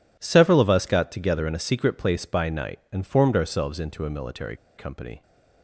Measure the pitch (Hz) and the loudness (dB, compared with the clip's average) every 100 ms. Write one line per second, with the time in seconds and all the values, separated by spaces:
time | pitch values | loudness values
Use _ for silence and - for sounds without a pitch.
0 | _ _ - 170 170 160 101 92 - 92 | _ _ 4 6 8 6 6 2 2 0
1 | 80 - 90 80 78 80 - 123 131 - | 0 -4 -2 0 -2 -4 -4 0 0 0
2 | 101 87 - 87 82 78 57 - _ 95 | -2 -2 -2 -4 -2 -4 -8 -12 _ -8
3 | 95 135 139 107 78 92 71 76 80 - | 0 2 4 2 0 -4 -4 -6 -8 -6
4 | 78 73 64 - 57 57 _ - - 67 | -6 -6 -8 -10 -12 -12 _ -16 -14 -12
5 | 60 58 _ _ _ _ | -14 -16 _ _ _ _